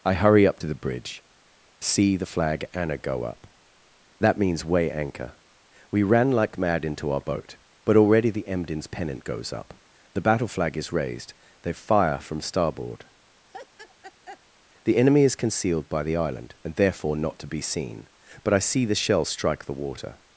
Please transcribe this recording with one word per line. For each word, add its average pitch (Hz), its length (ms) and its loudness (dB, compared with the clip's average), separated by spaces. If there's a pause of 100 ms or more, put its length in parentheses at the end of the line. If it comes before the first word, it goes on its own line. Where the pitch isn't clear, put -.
I 95 120 2
hurry 104 320 8
up - 120 0
to 82 80 -8
the 76 100 -4
bridge, - 480 -8 (560)
see 101 340 2
the 90 140 -4
flag 78 440 -2
'Anna' 80 260 -4
go 64 260 -4
up. - 240 -10 (720)
That 107 180 2
means 85 260 0
weigh 82 280 2
anchor. 67 400 -8 (580)
We 104 140 2
ran 117 260 4
like 110 260 0
mad 85 280 0
into 76 260 -4
our 71 100 -2
boat, - 380 -8 (260)
but 107 140 4
already 110 320 6
the 101 180 -4
Emden's 82 400 -6
pennant 69 380 -8
goes 58 300 -8
up, 57 220 -12 (400)
the 92 80 -2
battle 113 260 2
flag 80 280 -2
is 76 160 -6
raised, 65 420 -4 (280)
they 87 100 -4
fire 85 460 2
from 76 220 -8
starboard. 65 680 -4 (1800)
The 107 120 4
enemy 139 260 6
is 131 120 4
concealed 87 540 -2
by 76 140 -2
the 80 140 -2
island, 65 360 -4 (100)
and 80 120 -8
therefore 87 420 0
not 78 220 -4
to - 80 -14
be 76 160 -6
seen, 57 440 -8 (360)
but 104 100 2
I 98 60 4
see 127 260 0
the 104 160 0
shell 87 240 2
strike - 400 -4
the 69 160 -8
water. 69 380 -10 (180)